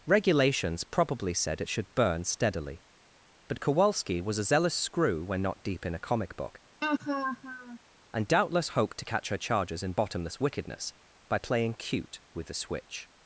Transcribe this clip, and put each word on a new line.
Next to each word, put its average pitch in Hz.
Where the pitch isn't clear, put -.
Regulations 139
probably 120
said 80
it 98
should -
burn 87
steadily, 87
but 131
Kowalski 151
was 101
a 107
zealous 160
screw 107
when 92
not 95
deep 98
in 85
a 85
comic 110
book, -
and 107
doubtless 170
hoped -
to -
catch -
her 101
charges 92
in 92
bottomless 90
wickedness -
by 107
playing 117
cute -
with 82
the 78
switch. -